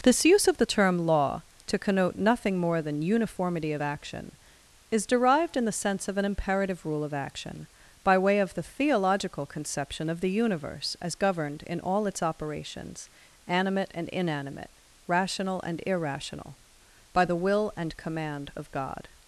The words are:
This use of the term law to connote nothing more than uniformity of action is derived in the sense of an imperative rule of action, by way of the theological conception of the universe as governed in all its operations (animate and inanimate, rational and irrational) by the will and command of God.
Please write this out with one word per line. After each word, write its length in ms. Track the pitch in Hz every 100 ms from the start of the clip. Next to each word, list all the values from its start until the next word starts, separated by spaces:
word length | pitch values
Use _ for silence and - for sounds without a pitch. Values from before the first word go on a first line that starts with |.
This 220 | 254 240
use 220 | 311 403 -
of 100 | 311
the 80 |
term 400 | 226 - 190 180
law 380 | 165 156 135 - - - -
to 100 | 196
connote 380 | - 190 180
nothing 420 | - 196 - 214 185
more 240 | 170 165
than 220 | 151 147
uniformity 680 | 165 226 220 - 180 170 156
of 120 | 147
action 500 | 147 147 - - - - - - _ - _
is 120 | 220
derived 520 | - 247 254 285 339 262
in 80 |
the 80 | 226
sense 340 | - 208 196 -
of 100 | 196
an 60 |
imperative 640 | 202 196 - 196 196 180
rule 180 | 156 151
of 100 | 151
action, 540 | 143 135 - - 156 156 - - -
by 120 | 196 190
way 220 | 196 202
of 160 | 190
the 80 | -
theological 800 | - - 285 233 190 196 185 -
conception 640 | 139 156 151 - 139 - 160
of 120 | 170
the 100 | 185
universe 640 | 202 233 170 151 156 - -
as 140 | 175
governed 500 | - 196 170 147 151 -
in 140 | 170
all 260 | - 196 208
its 160 | -
operations 840 | 165 - 156 151 151 - - - - - - -
(animate 460 | - 180 190 190 190
and 140 | 170 170
inanimate, 600 | 180 175 147 139 143 - - _ -
rational 560 | - 175 190 - 190 185
and 180 | - 170
irrational) 720 | - 185 156 139 - 147 - 135 - - - - -
by 120 | 180
the 100 | 180
will 380 | 175 185 202 214
and 220 | - 165 -
command 560 | 165 160 156 143 143
of 160 | - 147
God. 380 | 139 135 - - -